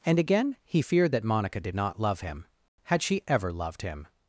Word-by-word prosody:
And 165 0 +4
again, 210 - +3
he 165 - +2
feared 175 +2 +4
that 120 -4 +1
Monica 110 -3 -1
did 90 - -7
not 100 +1 -3
love 105 -4 -1
him. 75 +1 -9 0.4
Had 175 -1 +2
she 195 +3 0
ever 110 -11 +1
loved 85 -1 -7
him? 75 0 -8
110 Hz, 210 wpm, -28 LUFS, -, 0.4 s, And